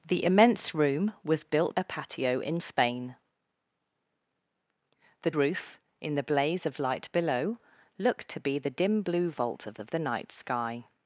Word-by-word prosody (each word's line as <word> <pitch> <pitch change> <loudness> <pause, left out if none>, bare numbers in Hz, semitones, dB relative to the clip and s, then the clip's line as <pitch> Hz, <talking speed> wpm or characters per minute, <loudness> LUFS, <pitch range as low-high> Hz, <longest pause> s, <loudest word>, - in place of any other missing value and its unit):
The 180 +1 +1
immense 210 +3 +6
room 155 +7 +2
was 160 -1 +1
built 155 +4 +1
a 185 - +2
patio 130 -6 -2
in 165 +4 -2
Spain. 125 -3 0 2.1
The 165 - +2
roof, 145 +5 0 0.2
in 150 -2 -4
the 140 - 0
blaze 150 +6 +1
of 150 -1 -4
light 130 -2 -2
below, 175 - 0 0.4
looked 245 +5 0
to - - -4
be 140 0 -1
the 140 0 -3
dim 200 +9 +1
blue 175 -1 0
vault 120 -8 -4
of 105 +1 -12
of 105 +1 -12
the 165 - -1
night 135 -8 -3
sky. 120 -1 -4
150 Hz, 155 wpm, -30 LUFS, 130-175 Hz, 2.1 s, immense